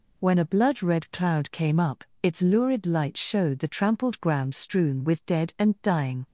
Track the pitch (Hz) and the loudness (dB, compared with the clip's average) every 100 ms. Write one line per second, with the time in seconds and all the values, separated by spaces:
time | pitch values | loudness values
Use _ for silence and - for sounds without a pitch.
0 | _ _ 185 180 160 196 254 285 175 165 | _ _ 2 2 2 2 2 2 0 0
1 | - - 180 160 143 - 160 160 165 123 | -2 -4 0 0 -2 -2 0 2 0 -4
2 | - _ 185 165 180 208 254 254 175 165 | -14 _ -4 0 2 2 2 0 0 0
3 | 143 - - 208 165 135 156 - 202 226 | -2 -2 -2 0 0 -2 -6 -2 0 0
4 | 254 - 170 147 135 - - 190 160 135 | -2 -2 0 0 -2 -4 -2 0 0 0
5 | 147 165 - 165 165 - 214 202 208 165 | -2 -2 0 -2 -2 0 0 2 0 0
6 | 135 127 131 | 0 -4 -8